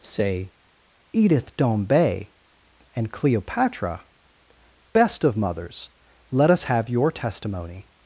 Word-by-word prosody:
Say, 95 -2 -2 0.6
Edith 205 - +3
Dombey! 110 -9 +2 0.6
And 110 -2 -4
Cleopatra, 150 - -1 0.9
best 225 -5 +4
of 140 -8 +3
mothers, 85 -5 -5 0.4
let 145 +6 +5
us 180 - +4
have 115 -2 -1
your 125 +6 +2
testimony! 95 - -7
115 Hz, 95 wpm, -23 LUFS, 100-150 Hz, 0.9 s, let